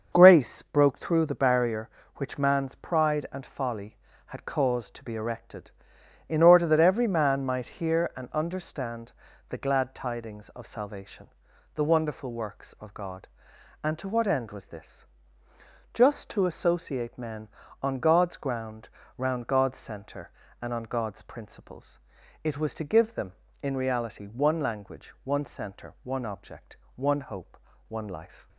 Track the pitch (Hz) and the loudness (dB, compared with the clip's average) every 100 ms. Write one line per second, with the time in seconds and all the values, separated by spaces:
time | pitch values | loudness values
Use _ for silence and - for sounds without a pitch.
0 | _ 175 180 170 - - - 147 143 - | _ 10 12 12 6 -2 0 4 4 2
1 | - 165 151 135 135 127 120 110 110 - | -2 0 0 0 2 2 0 -2 -8 -18
2 | _ - 139 - 139 139 135 - - 165 | _ -10 -8 -2 0 0 -2 -10 -2 0
3 | 156 151 - 139 - - 131 110 104 _ | 2 0 -4 -12 -12 -6 -4 -4 -10 _
4 | _ _ _ - - - 131 123 - - | _ _ _ -12 -6 0 0 0 -6 -12
5 | - 110 113 113 _ 95 - _ - - | -8 -4 -4 -6 _ -14 -14 _ -20 -20
6 | - - - 156 170 175 170 151 170 196 | -20 -20 -4 6 10 8 8 6 6 4
7 | 233 175 147 139 135 127 123 - 160 165 | 0 2 2 2 -2 -4 -6 -6 0 0
8 | 170 - 127 151 165 185 - - 120 117 | 0 -6 -6 -4 -4 -4 -6 -4 -6 -8
9 | 117 _ - - _ 127 139 135 131 - | -14 _ -20 -20 _ -6 0 0 0 -6
10 | 131 120 113 104 - - - - 104 101 | -6 -6 -8 -12 -14 -12 -8 -6 -6 -8
11 | 98 - 104 _ _ _ _ - 151 165 | -12 -16 -18 _ _ _ _ -4 2 2
12 | 156 - 131 117 107 - - - 107 - | 0 -6 -8 -6 -8 -8 -16 -14 -14 -10
13 | 98 92 - _ - - - - 151 156 | -10 -10 -14 _ -20 -20 -20 -6 -4 -4
14 | 190 226 214 143 113 104 - 80 - - | -2 -2 0 -2 -2 -12 -12 -14 -12 -16
15 | - _ _ _ _ _ - - _ - | -18 _ _ _ _ _ -20 -20 _ 4
16 | 254 - - - 185 - 175 170 - 135 | 4 4 -4 -2 0 2 0 0 -4 -6
17 | 120 - 120 110 107 - - - 139 135 | -6 -8 -8 -8 -12 -20 -20 -6 -4 0
18 | 160 165 180 - 135 120 110 110 - - | 4 4 2 -2 -4 -4 -6 -12 -18 -20
19 | - - 131 123 117 131 135 - - 104 | -20 -6 -4 -4 0 2 2 -2 -6 -6
20 | 98 117 - _ - - 120 120 117 120 | -10 -12 -14 _ -20 -8 -4 -4 -2 -2
21 | 110 - - - 107 - - 69 - - | -2 -6 -14 -14 -12 -14 -14 -16 -16 -20
22 | _ _ - - 156 143 151 - 147 220 | _ _ -20 -6 -6 -2 -2 -2 2 2
23 | 220 - 95 - _ _ 139 135 131 123 | 2 -4 -8 -10 _ _ -4 -2 0 -2
24 | 113 - 101 117 147 165 135 107 101 78 | -4 -8 -12 0 0 2 -2 -4 -10 -14
25 | - - 131 143 143 - 104 - 80 - | -14 -14 -4 -4 -2 -6 -8 -10 -18 -16
26 | 127 131 117 98 - 78 _ - - - | -8 -6 -6 -8 -12 -18 _ -20 -20 -4
27 | 139 147 131 98 - - _ - _ 110 | -2 -2 -4 -10 -12 -20 _ -20 _ -8
28 | 107 82 82 - - | -6 -10 -12 -20 -20